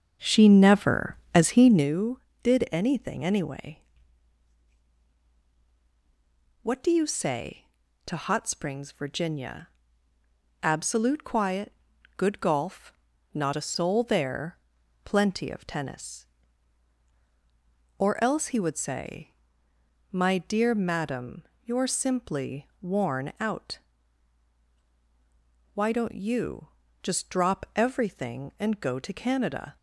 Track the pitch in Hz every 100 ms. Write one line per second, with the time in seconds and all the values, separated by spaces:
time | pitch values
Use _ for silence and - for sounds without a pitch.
0 | _ _ - - 214 202 196 202 - -
1 | - - _ 175 160 - 254 190 143 160
2 | 220 254 _ _ 240 254 - 160 220 269
3 | - 135 156 208 151 - - 156 _ _
4 | _ _ _ _ _ _ _ _ _ _
5 | _ _ _ _ _ _ _ _ _ _
6 | _ _ _ _ _ _ 220 262 - 339
7 | 302 - 156 117 76 - _ _ _ _
8 | - 165 - 220 - - 147 139 143 -
9 | 143 - 170 147 127 - 165 _ _ _
10 | _ _ _ _ _ _ - 156 - 226
11 | 233 302 - 226 196 190 208 _ _ _
12 | _ - 190 202 185 147 170 - - _
13 | _ _ _ 151 139 151 - - 175 214
14 | 240 196 131 127 165 - _ _ _ _
15 | - 202 202 180 - - - 151 135 -
16 | - - _ _ _ _ _ _ _ _
17 | _ _ _ _ _ _ _ _ _ _
18 | 196 - 240 302 - 240 170 - - 127
19 | - - 156 _ _ _ _ _ _ _
20 | _ 185 185 190 - 214 233 220 180 165
21 | 156 127 123 170 - _ - 247 262 -
22 | 262 254 - 147 131 135 - _ 180 202
23 | 185 131 139 - 220 180 - - _ _
24 | _ _ _ _ _ _ _ _ _ _
25 | _ _ _ _ _ _ _ - 214 233
26 | 233 - 196 240 117 62 - _ _ _
27 | - 175 - 185 180 190 - - 240 262
28 | 214 - 123 123 139 _ 208 208 135 127
29 | - 190 247 262 196 139 - -